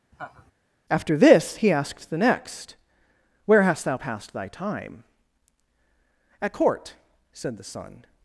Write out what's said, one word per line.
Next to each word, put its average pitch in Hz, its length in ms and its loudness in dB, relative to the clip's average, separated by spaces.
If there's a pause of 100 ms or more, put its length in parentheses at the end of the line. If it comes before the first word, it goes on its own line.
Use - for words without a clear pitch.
(880)
After 156 280 -2
this 214 400 6
he 208 140 2
asked - 380 -4
the 160 80 -6
next, - 580 -2 (680)
"Where 208 180 6
hast 185 220 0
thou 139 120 -4
passed 117 380 -10
thy 98 140 -8
time?" 151 560 -10 (1400)
"At 208 140 -6
court," - 420 -2 (380)
said 123 240 -10
the 98 60 -18
son. 98 420 -16 (200)